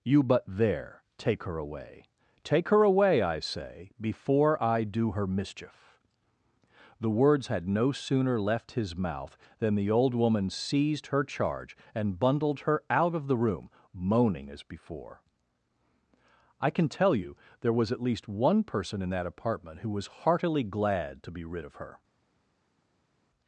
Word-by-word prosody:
You 145 +4 +6
but 125 -1 +3
there, 105 +3 -2
take - - -1
her 80 - -6
away 75 -1 -11 0.4
take 150 +4 +1
her 210 0 +7
away, 200 -2 +6
I 80 -2 -1
say, 85 +4 -8
before 140 +8 +2
I 115 0 +2
do 110 +2 -1
her 100 0 -3
mischief." 95 +1 -8 1.0
The 110 0 -1
words 135 +2 +4
had 90 0 -4
no 110 +7 +2
sooner 130 -3 0
left 110 +4 -2
his 105 -9 -4
mouth 80 -7 -6 0.2
than 110 -2 +1
the 100 +1 0
old 120 +3 +3
woman 110 -5 +2
seized 145 +6 -1
her 140 +1 +1
charge 70 - -5 0.2
and 105 -4 -3
bundled 145 +5 +1
her 150 0 0
out 170 +1 +3
of 160 -5 -4
the 135 -2 +2
room, 110 - -1 0.2
moaning 95 - +1
as 70 +1 -14
before. - - -15 1.4
I - - +3
can - - +1
tell - - +3
you 70 - -3 0.2
there 115 - +1
was 115 0 +1
at 125 - -3
least 120 -3 -3
one 130 - +3
person 105 - -5
in 90 - -4
that 90 -1 -3
apartment 85 -4 -7
who 115 - -5
was 100 -3 -5
heartily 165 -3 +1
glad 105 -1 -2
to - - -13
be 85 0 -11
rid 85 -1 -9
of 70 - -18
her. - - -14
115 Hz, 160 wpm, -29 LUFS, 95-135 Hz, 1.4 s, her